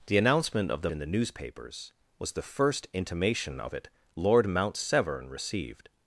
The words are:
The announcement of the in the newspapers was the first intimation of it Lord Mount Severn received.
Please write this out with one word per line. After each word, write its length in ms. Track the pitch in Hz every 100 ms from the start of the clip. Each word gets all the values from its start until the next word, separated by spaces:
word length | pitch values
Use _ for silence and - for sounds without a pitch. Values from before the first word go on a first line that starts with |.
| -
The 100 | 101
announcement 540 | 117 151 156 110 92
of 100 | 73
the 100 | 85
in 100 | 78
the 60 | 73
newspapers 840 | 101 117 - 60 58 60 - - _ _ _
was 120 | 92
the 100 | -
first 460 | - - 139 135 -
intimation 680 | 92 92 85 95 117 - 67
of 140 | 62
it 160 | 67 - _ _ -
Lord 320 | 95 120 104
Mount 280 | 90 101 -
Severn 540 | - 147 92 67 64
received. 600 | 67 - 104 64 - - _